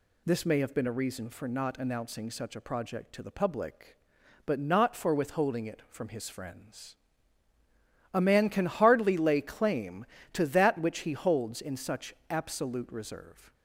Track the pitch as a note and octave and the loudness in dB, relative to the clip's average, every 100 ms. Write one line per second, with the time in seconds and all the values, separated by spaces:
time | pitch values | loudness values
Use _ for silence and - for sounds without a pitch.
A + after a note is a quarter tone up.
0 | _ _ - E3+ E3+ C#3+ C3+ C#3+ B2 A#2+ | _ _ -2 0 2 2 2 0 0 0
1 | C3 B2 A2+ - C3 B2+ C3+ B2+ C3 A#2+ | -2 -4 -10 -8 -6 -4 -4 -4 -4 -4
2 | A#2 - A2 - A#2+ A2 - B2 A2 A#2 | -6 -8 -8 -8 -10 -10 -6 -6 -4 -10
3 | - - G2 - G3+ C3+ D#2+ - - _ | -10 -14 -14 -2 -2 0 -6 -8 -20 _
4 | _ _ _ _ - C#3 C#3+ F#3 A#3+ - | _ _ _ _ -2 -2 2 4 4 2
5 | F3+ D3 C#3 - C#3+ A#2+ A2 - - - | 0 2 0 0 0 -2 -6 -10 -20 -12
6 | A2 G#2+ - - F2+ F#2+ G2+ - - - | -10 -10 -12 -10 -12 -14 -20 -20 -20 -20
7 | _ _ _ _ _ _ _ _ _ _ | _ _ _ _ _ _ _ _ _ _
8 | _ F#3 F#3+ G3+ G#3 G3 F3+ - G#3+ B3 | _ 2 6 6 4 0 -2 6 8 8
9 | G3+ F3+ D#3+ D3 - - G#3+ D3 F#2+ F#2 | 6 4 4 2 0 -2 -2 0 -6 -10
10 | A#2+ - - - D#3 E3 G3+ F3+ D#3+ - | -16 -20 -12 -2 2 6 6 4 -2 -2
11 | E3+ C3+ F#3 D3+ A#2 A#2 D3+ C3 - C3+ | -6 -2 2 2 0 -6 -6 -6 -4 -6
12 | - - _ D#3+ - - C3+ B2 A#2+ A#2 | -8 -18 _ -6 -4 -6 -4 -4 -6 -10
13 | G#2+ F2+ F2 F2 - _ | -10 -12 -14 -20 -20 _